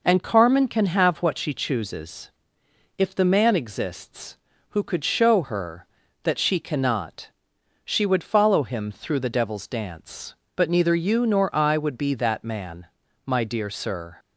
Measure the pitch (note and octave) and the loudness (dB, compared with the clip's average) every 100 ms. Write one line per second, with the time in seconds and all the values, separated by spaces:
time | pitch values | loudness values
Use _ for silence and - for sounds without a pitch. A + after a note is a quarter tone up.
0 | - F3+ - A3+ A#3+ C4+ C4 A3+ G3 F#3 | 4 2 4 6 6 6 2 2 0 4
1 | F3+ E3 E3+ - - C3+ - B2 G#2 F2+ | 2 4 -2 0 -6 -6 -2 -2 -2 -6
2 | D#2+ - - _ _ _ _ _ _ - | -10 -14 -20 _ _ _ _ _ _ -4
3 | F#3+ - F#3 G3 A3+ G3 A2+ - F#2+ F2 | -2 2 4 4 4 2 -2 -4 -4 -6
4 | - - - - _ _ _ G#3 G3 E3 | -18 -18 -18 -20 _ _ _ -4 -2 -4
5 | - - A#3 G#3+ C#3+ G#2 E2+ E2+ - _ | -4 2 4 4 2 -4 -6 -10 -18 _
6 | _ _ E3+ - - F3+ - D3 C3 A2 | _ _ -4 -2 -2 -2 -2 0 0 0
7 | D#2+ - - _ _ _ _ _ - - | -4 -14 -20 _ _ _ _ _ -8 -2
8 | G3+ F#3 - G#3+ G#3+ F#3 B2 A#2+ G#2 - | 0 0 2 4 4 4 0 -4 -6 -8
9 | - C#3+ B2 A#2+ G#2+ G#2+ - A#2+ G2+ E2 | -4 -2 0 0 0 -4 -6 -6 -6 -8
10 | - - - _ _ - E3 F3 E3+ E3+ | -14 -16 -16 _ _ -2 0 2 2 0
11 | F3 A3+ A#3+ G3+ G3 D3+ D3+ D#3 D3+ B2 | 0 0 2 2 0 0 0 0 -2 -2
12 | C#3+ B2 A#2 A2 A2+ G#2+ F#2 E2+ F2 _ | -4 0 -2 -2 -6 -6 -8 -12 -16 _
13 | _ _ - B2+ A2 A#2 G#2 - A2+ F#2 | _ _ -4 -2 -2 -4 -6 -6 -6 -6
14 | E2+ D#2+ _ | -8 -16 _